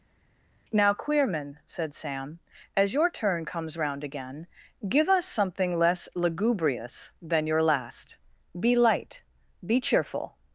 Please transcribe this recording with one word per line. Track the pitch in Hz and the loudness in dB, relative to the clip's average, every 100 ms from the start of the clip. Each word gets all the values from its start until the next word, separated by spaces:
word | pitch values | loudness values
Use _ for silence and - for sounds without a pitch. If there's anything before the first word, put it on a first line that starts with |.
| _ _ _ _ _ _ _ | _ _ _ _ _ _ _
"Now, | 208 202 | 2 2
Queerman," | 202 - 294 262 160 143 143 | 2 0 2 2 0 -6 -12
said | - - 160 | -12 -6 -4
Sam, | - 147 135 135 165 _ - - - | -4 -6 -6 -8 -12 _ -20 -4 0
"as | 202 | 2
your | 247 339 | 2 0
turn | - 208 170 165 | 0 0 0 -2
comes | 175 160 160 | -4 -4 -2
round | 151 143 | -4 -2
again, | 143 143 131 143 165 - - _ 196 | -6 -8 -8 -10 -14 -20 -20 _ 0
give | 269 311 | 0 4
us | 370 | 2
something | - - 190 - 180 175 | 2 0 0 0 0 4
less | 170 180 - 180 | 2 2 -4 0
lugubrious | 170 165 220 220 156 120 120 - - _ | -2 2 0 2 0 0 -4 -4 -6 _
than | 165 160 156 | -2 0 2
your | 156 | 2
last. | 160 139 123 - - - _ _ _ 180 | 4 2 -2 -6 -8 -12 _ _ _ -2
Be | 233 | 2
light; | 240 240 170 - - _ _ _ _ | 4 4 2 -4 -18 _ _ _ _
be | 175 247 | -2 0
cheerful!" | - 196 147 - - _ _ | 2 0 0 -6 -6 _ _